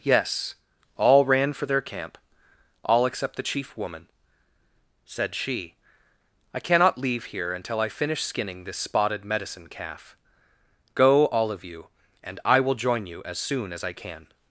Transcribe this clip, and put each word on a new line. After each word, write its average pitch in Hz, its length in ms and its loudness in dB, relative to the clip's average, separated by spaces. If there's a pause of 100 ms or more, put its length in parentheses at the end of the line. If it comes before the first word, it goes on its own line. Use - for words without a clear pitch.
Yes, - 540 2 (420)
all 131 280 8
ran 135 280 2
for 139 140 -6
their 135 140 0
camp, 82 360 -10 (680)
all 120 220 4
except 131 300 -4
the 135 80 -6
chief - 340 -6
woman. 85 300 -8 (960)
Said 101 300 -4
she: 104 400 -6 (800)
'I 127 80 -4
cannot 175 360 4
leave 123 280 -4
here 90 280 -6
until 101 260 -4
I 110 80 2
finish 151 360 -4
skinning 95 400 -6
this 92 160 -10
spotted 104 440 0
medicine 101 440 -6
calf. - 500 -14 (760)
Go, 139 320 6
all 113 240 0
of 98 120 -8
you, 85 260 -14 (340)
and 95 200 -12
I 123 180 6
will 131 120 0
join 117 320 -2
you 87 200 -10
as 90 120 -8
soon 117 340 -4
as 85 120 -8
I 90 100 -6
can.' 82 400 -14 (160)